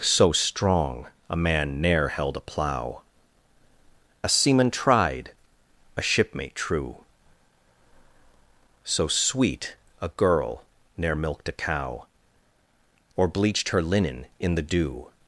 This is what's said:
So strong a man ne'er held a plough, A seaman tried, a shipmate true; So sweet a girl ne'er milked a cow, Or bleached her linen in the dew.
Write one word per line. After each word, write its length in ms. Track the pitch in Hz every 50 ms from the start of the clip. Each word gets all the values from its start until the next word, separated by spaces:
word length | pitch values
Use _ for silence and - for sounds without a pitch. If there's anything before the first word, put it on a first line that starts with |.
So 300 | - - - - 107 87
strong 720 | 80 - - - - - 104 98 92 87 76 67 64 64 - - _ _ _ -
a 60 | 85
man 440 | 85 85 82 80 76 73 71 69 71
ne'er 280 | 80 87 87 80 73
held 320 | 67 - - 73 69 69 67
a 20 |
plough, 640 | - - - - 76 71 69 62 60 60 - - _ _ _ _ _ _ _ _ _ _ _ _ _ _ _ _ _ - _ _ _ _ _ _
A 60 | - -
seaman 420 | - - - 143 135 131 127 123
tried, 640 | - - - 139 123 113 92 76 65 64 - - - _ _ _ _ _ _ _ _ _ _ _ _
a 60 | -
shipmate 520 | - - - - 104 - - 69 67 65 _
true; 440 | - - - 90 76 67 60 57 - - _ _ _ _ _ _ _ _ _ _ _ _ _ _ _ _ _ - - - - _ _ _ - _ _ _ _ _ _ _ _ _ _ _
So 240 | - - - 82 76
sweet 680 | - - - - - 131 131 92 64 - - - - _ _ _ _ _
a 60 | -
girl 580 | 85 _ - 104 92 87 78 64 57 58 - - _ _ _ _ _ _
ne'er 200 | - 82 82 78
milked 320 | 78 80 78 73 - _ -
a 40 |
cow, 520 | - - - 80 78 73 67 65 62 58 - _ _ _ _ _ _ _ _ _ _ _ _ _ _ _ _ _ _ _ _ _ _
Or 100 | - 92
bleached 440 | 87 - 98 101 107 101 - - -
her 120 | - 95
linen 440 | 82 82 95 104 95 73 64 62 65 - _ _
in 160 | - 90 85
the 80 | 82
dew. 480 | 71 73 87 87 80 69 62 62 - - _ _ _